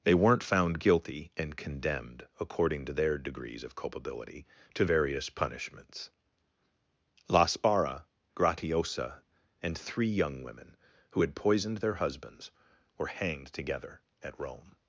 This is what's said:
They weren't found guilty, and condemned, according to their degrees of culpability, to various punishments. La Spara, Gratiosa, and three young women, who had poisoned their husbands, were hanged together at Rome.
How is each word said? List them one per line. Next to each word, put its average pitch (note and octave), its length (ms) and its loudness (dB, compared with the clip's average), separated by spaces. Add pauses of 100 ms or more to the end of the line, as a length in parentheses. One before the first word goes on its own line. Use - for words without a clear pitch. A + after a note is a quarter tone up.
They F2 120 6
weren't G#2 280 6
found F2 360 2
guilty, D#2+ 580 2
and D2+ 180 -6
condemned, C2+ 720 -6 (120)
according D#2 460 -2
to C#2+ 80 -6
their D2+ 240 0
degrees B1+ 460 -10
of B1 120 -14
culpability, B1+ 720 -10 (280)
to G#2 120 2
various D2 460 2
punishments. - 800 -6 (1160)
La E2+ 180 8
Spara, E2 600 2 (300)
Gratiosa, D#2+ 840 0 (400)
and E2 160 -4
three - 300 -2
young D2+ 360 -2
women, A1+ 340 -16 (340)
who F#2 120 2
had D#2 140 2
poisoned G#2 440 2
their G#2 180 0
husbands, C#2 560 -4 (460)
were D2+ 100 -2
hanged D2+ 460 -6
together C#2 480 -6 (200)
at - 180 -12
Rome. B1 360 -10 (140)